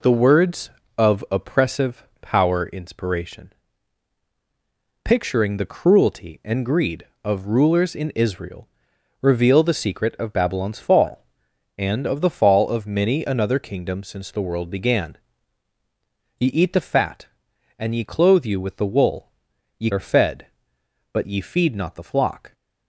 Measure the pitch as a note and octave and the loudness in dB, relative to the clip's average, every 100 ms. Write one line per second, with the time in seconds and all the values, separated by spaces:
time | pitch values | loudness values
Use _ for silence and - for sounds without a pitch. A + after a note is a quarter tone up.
0 | B2+ A#2+ B2 D#3 F3+ - - _ _ - | 2 4 4 4 2 -4 -16 _ _ 0
1 | A2 G2+ - F#2+ - - C3 - C3 - | 2 2 -2 -6 -2 0 0 -2 -6 -6
2 | _ _ - G#2 F2+ F2+ E2+ F#2+ F2+ - | _ _ -4 0 0 0 -6 -10 -14 -10
3 | F#2 F2 E2+ - D#2 _ _ _ _ _ | -6 -4 -6 -16 -20 _ _ _ _ _
4 | _ _ _ _ _ _ _ _ _ _ | _ _ _ _ _ _ _ _ _ _
5 | - A#3+ - A#2+ G#2 G2+ G2 - F3 G3+ | -2 -2 0 -2 -2 -2 -8 -2 4 4
6 | A#2+ - E2+ D#2 - A#2+ A#2+ D#3+ A#2 E2 | 4 -2 -18 -16 -6 -4 -2 -2 -2 -6
7 | - _ G#2 G2 G2 A#2 D3+ E3+ F3+ - | -16 _ -6 -6 0 2 4 2 0 -4
8 | D#3 - A#2 F#2 F2 F#2 - _ _ _ | -6 0 -2 -2 -14 -14 -20 _ _ _
9 | _ _ C#3 A#2+ B2 C#3 D#3+ D#3 G#2 - | _ _ 0 4 6 4 4 -2 -4 -2
10 | A2+ - A2+ G2 F2+ F#2 G2 - - F3+ | -4 -4 -4 -2 0 -2 -6 -8 2 4
11 | F2 - _ _ _ _ _ - G2 A2+ | 4 -2 _ _ _ _ _ -6 -4 -2
12 | C#3 C#3+ F3 - G#2 G2 G#2+ A#2 G#2 G2+ | -4 -2 -2 2 4 4 2 -2 -4 -2
13 | G2+ D3 - C3 G#2+ C3+ - F#2+ F2 F#2 | 0 -2 -2 -2 0 -2 -4 -8 -6 -8
14 | G2+ G2 G2 G#2+ F#2 F2 F2 F#2+ A#2 A#2 | -8 -14 -8 -6 -4 -6 -6 -4 -2 -2
15 | D#2+ D2+ _ _ _ _ _ _ _ _ | -4 -14 _ _ _ _ _ _ _ _
16 | _ _ _ _ C3 D3+ F3 F#3 - C3+ | _ _ _ _ -2 2 0 0 0 -2
17 | F2 - - _ _ _ _ _ A2+ A#2 | -2 -10 -20 _ _ _ _ _ -6 -4
18 | A2 - F3+ F#3+ A#2 G2 F#2 - G2+ A#2 | -6 2 4 4 2 -4 -4 -4 -2 2
19 | A#2+ - _ _ _ _ _ _ A2 G2 | 0 -2 _ _ _ _ _ _ -2 -2
20 | - C#3 F#2 C#2 - _ _ _ _ _ | 2 2 2 -2 -20 _ _ _ _ _
21 | _ A2 - G2+ - F3+ E3+ G#2+ E2+ - | _ -4 -2 -6 -4 -2 -2 -2 -8 -10
22 | - C3+ A#2+ - - _ _ _ | -6 -2 -2 -4 -20 _ _ _